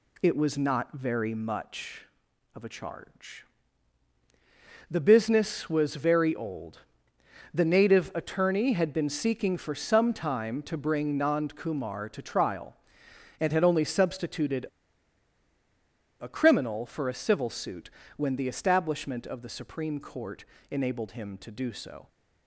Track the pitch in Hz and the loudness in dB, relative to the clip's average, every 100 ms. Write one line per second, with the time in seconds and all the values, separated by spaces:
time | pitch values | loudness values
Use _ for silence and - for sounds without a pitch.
0 | _ - 175 143 151 135 139 127 - 139 | _ 0 2 4 0 0 0 0 -2 -6
1 | 127 117 110 110 110 104 - - - - | -2 0 -2 -2 -4 -4 -6 -12 -12 -16
2 | - _ _ _ _ - 113 - 90 - | -20 _ _ _ _ -14 -14 -10 -10 -10
3 | - _ - - - _ _ _ _ _ | -18 _ -20 -20 -20 _ _ _ _ _
4 | _ _ _ _ _ _ - - - 165 | _ _ _ _ _ _ -20 -20 -4 0
5 | 147 220 220 220 208 - - 160 151 147 | 8 8 8 2 2 -6 -2 2 2 0
6 | 160 170 160 - 110 87 82 - _ _ | 2 4 2 0 -6 -8 -12 -16 _ _
7 | _ _ _ - - 147 165 185 202 190 | _ _ _ -20 -6 0 4 6 8 6
8 | 151 - - - 190 190 254 180 160 147 | 4 -8 -6 -2 0 2 2 2 0 0
9 | 147 143 226 226 190 180 - 139 - 220 | -2 0 -2 0 0 -2 -4 -8 4 4
10 | 233 - 160 123 110 127 147 156 139 151 | 4 -2 -4 -2 -2 -6 -6 -4 0 0
11 | 151 143 143 147 151 - 165 151 113 101 | 0 0 0 0 -4 -6 -6 -4 -4 -6
12 | 107 - - 202 143 95 - _ _ _ | -8 -10 -4 0 2 0 -10 _ _ _
13 | - - - _ 156 160 175 170 151 - | -20 -20 -20 _ 0 4 6 4 2 2
14 | 185 - 165 - 143 131 - _ _ _ | 2 0 -6 -2 -2 -2 -6 _ _ _
15 | _ _ _ _ _ _ _ _ _ _ | _ _ _ _ _ _ _ _ _ _
16 | _ _ - - 320 220 123 107 120 - | _ _ -14 4 6 6 0 -6 -6 -4
17 | 131 127 - 185 120 - - 90 - - | -4 -4 0 0 0 -4 -8 -10 -12 -20
18 | - - 143 127 127 - 190 185 160 147 | -20 -4 -2 0 -2 -2 2 2 2 -4
19 | - 123 - 123 117 - 120 - 156 147 | -4 -8 -6 -10 -10 -12 -10 -6 -4 -6
20 | 147 131 104 95 - - _ 143 127 123 | -8 -10 -8 -10 -16 -20 _ -2 -2 -2
21 | 110 120 101 95 - 110 127 101 - 73 | -6 -6 -8 -10 -12 -6 -6 -6 -14 -16
22 | - _ _ _ | -18 _ _ _